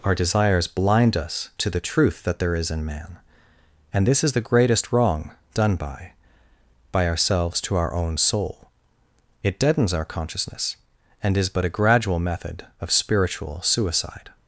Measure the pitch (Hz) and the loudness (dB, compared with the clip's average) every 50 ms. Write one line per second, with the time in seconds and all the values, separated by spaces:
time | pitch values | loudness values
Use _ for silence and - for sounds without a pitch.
0 | - 98 92 85 90 85 - 107 104 104 95 87 85 - - - 92 101 104 113 | 2 0 2 2 0 0 2 2 4 4 4 2 2 0 -2 0 2 4 4 6
1 | 120 117 107 82 76 - - - - - _ - - 104 85 87 - - - 160 | 4 4 2 0 -6 -6 -10 -12 -12 -12 _ -6 -4 -2 -2 -4 -4 -2 2 2
2 | 151 92 - - - 92 87 _ 90 87 85 82 82 - 80 78 78 78 76 76 | 2 2 2 -2 -4 -4 -2 _ -2 -2 0 -2 -2 -4 -4 -4 -4 -6 -8 -10
3 | 80 85 87 - _ _ _ - _ _ _ _ _ _ _ _ _ _ - 101 | -12 -14 -18 -20 _ _ _ -20 _ _ _ _ _ _ _ _ _ _ 0 2
4 | 98 113 139 - - 151 127 120 113 - 117 120 123 120 117 - - - 123 120 | 4 4 4 2 2 0 0 -2 0 4 4 4 6 6 4 0 0 0 2 2
5 | 120 104 80 78 78 76 - _ _ _ _ 113 107 107 95 85 76 71 67 - | 4 2 2 -2 -6 -10 -16 _ _ _ _ 0 2 2 2 0 -2 -8 -8 -12
6 | 87 - _ _ _ _ _ _ _ _ _ _ _ _ _ _ _ _ - 95 | -16 -18 _ _ _ _ _ _ _ _ _ _ _ _ _ _ _ _ 0 0
7 | 90 85 85 87 - - 101 90 87 85 - - - - 101 90 85 - - 87 | 2 2 0 0 0 0 2 0 0 -2 -4 -6 -4 -2 0 0 0 0 -2 -2
8 | 85 82 80 78 - - - 107 95 - - _ - _ _ _ _ _ _ _ | -2 -2 -2 -2 -2 0 0 -2 -4 -4 -8 _ -18 _ _ _ _ _ _ _
9 | _ _ _ _ _ _ _ _ - 101 90 _ 131 147 156 - 123 87 90 80 | _ _ _ _ _ _ _ _ -4 -4 -2 _ 0 2 2 2 2 0 0 -2
10 | 80 - - 90 82 78 - - - - - - - - - _ _ _ _ _ | -4 -6 -6 -8 -6 -6 -6 -8 -8 -8 -8 -8 -8 -8 -8 _ _ _ _ _
11 | _ _ _ _ - 101 95 98 92 92 _ 92 90 87 - - 104 107 117 120 | _ _ _ _ -2 0 2 2 0 0 _ -2 -2 -2 0 2 4 4 4 4
12 | 110 101 87 85 87 87 85 - - 85 82 - - - _ _ - 82 - - | 2 0 -2 0 0 -2 -4 -4 -8 -12 -12 -12 -16 -20 _ _ -6 -2 -2 -2
13 | - - 107 101 92 87 - - 80 78 73 80 - - - 120 107 87 85 - | 0 2 2 2 2 0 -2 -8 -8 -10 -10 -6 -4 -2 -2 0 -2 -2 -2 -4
14 | - - - - - - - _ _ | -6 -6 -14 -16 -20 -20 -20 _ _